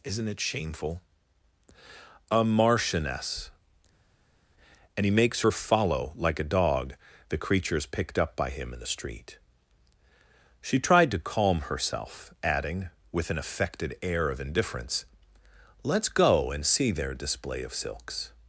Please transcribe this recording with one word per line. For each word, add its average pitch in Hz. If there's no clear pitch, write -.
Isn't 110
it 104
shameful? 78
A 110
marchioness! 110
And 101
he 101
makes 113
her 110
follow 80
like 82
a 78
dog 71
the 82
creatures 92
picked -
up 80
by 69
him 64
in 60
the 60
street!" -
She -
tried 175
to 95
calm 92
herself, -
adding, 78
with 85
an 82
affected -
air 82
of 67
indifference: 67
"Let's 180
go 82
and 73
see 127
their 69
display 65
of 58
silks." -